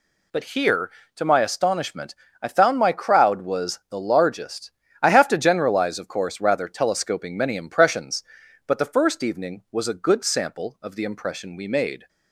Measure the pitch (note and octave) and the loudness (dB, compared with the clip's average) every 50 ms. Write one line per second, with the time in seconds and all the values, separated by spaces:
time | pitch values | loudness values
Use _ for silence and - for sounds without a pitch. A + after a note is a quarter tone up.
0 | _ _ _ _ _ _ - - - - - C4 C#4 G3+ G#2+ E2+ F2+ - - - | _ _ _ _ _ _ -8 -8 -8 -6 -6 0 0 2 0 0 -2 -8 -12 -20
1 | _ _ _ - D#3+ D#3 D3+ C3+ A2+ G#2 - - - F3+ F#3+ F3+ C#3+ - _ D#2+ | _ _ _ -6 2 4 4 4 4 2 0 0 0 0 0 -2 -6 -8 _ -12
2 | D2 - - _ _ _ _ _ - A#2+ - - F#3+ A#3 C#4 C4 A3+ F#3 E3 - | -14 -14 -16 _ _ _ _ _ -10 -2 4 4 4 4 4 2 2 2 0 -2
3 | - - G3+ E3+ B2+ G#2 G2+ F#2+ F#2 F#2 F#2+ F2+ F2+ F2+ - - _ _ G#2 G2 | 0 2 6 6 6 4 4 -2 -4 -4 -4 -4 -4 -6 -8 -12 _ _ -10 -10
4 | G2 G2+ A#2+ D3 F3 D#3 - - D#2 - - - - - _ _ _ _ _ _ | -2 2 4 4 4 2 0 -6 -14 -14 -14 -18 -18 -20 _ _ _ _ _ _
5 | - D#3+ F#3 C4 C#4+ - A#3 D#3+ B2+ E3 F3+ F3+ D3+ B2 G2+ F#2+ F2+ F2 E2+ F#2+ | 2 6 6 6 6 6 0 2 2 2 2 4 2 2 2 2 2 0 -2 -8
6 | F2+ _ - G#2 F#2+ F2 - - G#2 G#2 G2+ F2+ F2+ E2+ - - C3+ A#2 G2+ - | -14 _ -4 -4 -4 -4 -6 -2 2 2 2 2 -2 -10 -4 -2 -2 -2 0 -4
7 | - - G2+ F2+ - F2+ F2 G2 B2+ C3+ A2+ F#2 E2 D#2+ - - E3 D#3+ - G2+ | -4 -4 -4 -4 -4 -8 -6 -4 -4 -4 -4 -8 -10 -4 4 4 4 4 2 -6
8 | D2+ C2+ - - _ _ - - - _ _ _ _ - C#3 - D3 - - B3+ | -8 -8 -12 -12 _ _ -20 -20 -20 _ _ _ _ -6 -4 -4 -4 -2 0 0
9 | D#4 E4 - _ - A#2 F#2 F#2 F#2 F2+ F#2 G2 _ _ - A2+ A2+ A#2 G#2+ F2+ | 0 0 -2 _ -6 -6 -6 -6 -10 -10 -12 -14 _ _ -6 -4 -4 -4 -6 -4
10 | - - G3+ A#3 - - - B2+ F#2 D#2 _ E2+ E2+ A#2 _ _ - G#2 F#2+ G#2+ | 0 0 0 0 0 -4 -4 -2 -4 -6 _ -8 -10 -10 _ _ -16 -12 -8 -6
11 | G#2+ G#2 G#2 - - F#2+ - - - F#2+ F2 F2+ G2 G2 A#2+ C#3+ B2+ D#2 C#2 B1+ | -6 -6 -8 -8 -8 -8 -8 -8 -14 -14 -12 -12 -8 -4 -4 -4 -4 -4 -8 -12
12 | - _ _ _ _ _ | -18 _ _ _ _ _